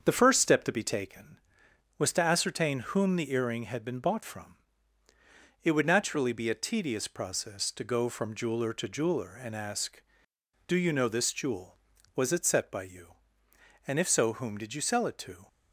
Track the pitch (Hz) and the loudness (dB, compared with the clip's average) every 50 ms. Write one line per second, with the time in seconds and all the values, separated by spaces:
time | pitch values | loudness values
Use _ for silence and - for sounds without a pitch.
0 | _ - 151 - 240 262 254 - - - 143 127 - - - 117 104 - - 104 | _ 2 4 8 6 6 8 6 6 6 4 4 4 -2 -4 -4 -4 -4 -4 -4
1 | 98 - - - - - - _ _ _ _ _ _ _ _ _ _ _ _ _ | -6 -8 -12 -20 -20 -20 -20 _ _ _ _ _ _ _ _ _ _ _ _ _
2 | 151 131 - 185 170 165 170 170 - 185 - - 165 151 139 131 113 - - 196 | -2 0 2 2 4 4 4 4 2 -2 0 0 0 0 0 -2 -4 0 0 2
3 | 196 190 185 175 156 135 135 127 127 120 117 117 117 98 123 120 110 123 123 127 | 2 4 2 0 0 0 0 0 0 0 -2 -4 -4 -6 -8 -6 -6 -6 -8 -2
4 | 123 170 208 220 - - - 92 - - - _ _ _ _ _ _ _ _ _ | -2 -2 -2 -2 -6 -10 -14 -14 -16 -18 -20 _ _ _ _ _ _ _ _ _
5 | _ _ _ _ _ - - - - - _ _ _ 165 156 151 147 156 175 208 | _ _ _ _ _ -20 -20 -20 -20 -20 _ _ _ 2 4 4 4 6 4 4
6 | - - - 156 131 123 113 107 113 113 110 - - - 233 220 185 147 110 101 | 4 2 -2 0 0 0 0 -2 -2 -2 -2 -2 -4 -4 -4 -2 -2 -2 -4 -4
7 | - - _ - 110 92 95 - - 110 98 95 - - - - 120 107 123 120 | -6 -8 _ -8 -8 -4 -4 -6 -6 -8 -8 -6 -6 -6 -6 -8 -4 0 0 0
8 | 120 120 - - 117 110 110 - 120 113 113 117 117 110 110 - - 101 95 139 | 0 0 -2 -4 -6 -6 -4 -4 -4 -2 -2 0 -2 -2 -4 -6 -8 -6 -4 -2
9 | 151 175 175 127 90 95 - 123 131 117 110 107 104 104 101 - - - - - | 0 0 0 -2 -4 -8 -12 -12 -10 -8 -8 -6 -8 -6 -6 -6 -6 -6 -8 -18
10 | _ _ _ _ _ _ _ _ _ _ _ _ _ - 175 180 180 170 151 135 | _ _ _ _ _ _ _ _ _ _ _ _ _ 0 0 2 2 2 2 2
11 | 127 113 101 117 120 - - - - 139 110 90 92 - _ _ _ _ _ _ | 2 2 2 0 0 -2 -2 -2 -2 -2 -4 -4 -6 -14 _ _ _ _ _ _
12 | - _ _ - 131 127 170 170 - - - 131 - _ - 101 95 92 90 90 | -20 _ _ -2 0 0 0 0 2 2 2 2 0 _ -10 -10 -10 -10 -16 -18
13 | 85 - - _ _ _ _ _ _ _ _ _ - - _ _ _ - 135 151 | -20 -20 -20 _ _ _ _ _ _ _ _ _ -20 -20 _ _ _ -2 0 0
14 | 185 - - - 123 113 110 - 123 113 104 101 110 107 120 151 - - 240 240 | 2 2 4 4 4 4 2 -2 -6 -6 -4 -6 -8 -8 -8 -6 -2 0 0 0
15 | 220 147 - - - - 90 - 101 _ _ _ _ _ | 0 0 -4 -8 -14 -14 -14 -16 -18 _ _ _ _ _